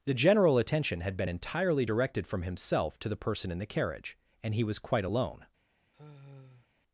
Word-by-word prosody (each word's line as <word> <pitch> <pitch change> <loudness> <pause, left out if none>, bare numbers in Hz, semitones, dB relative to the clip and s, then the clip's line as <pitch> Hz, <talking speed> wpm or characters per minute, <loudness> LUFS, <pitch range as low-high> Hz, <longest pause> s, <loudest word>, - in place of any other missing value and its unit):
The 140 - 0
general 175 - +6
attention 120 - 0
had 100 +2 -5
been 95 -1 -2
entirely 135 - -1
directed 110 -4 -1
from 90 - -5
himself 90 0 +1
to - - -6
the - - -4
person 95 - -3
in 85 - -6
the 100 - -5
carriage, - - -5 0.2
and 110 -1 -4
he 120 +3 0
was 105 -2 -1
quite - - -1
alone. - - -3
110 Hz, 175 wpm, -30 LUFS, 95-140 Hz, 0.2 s, general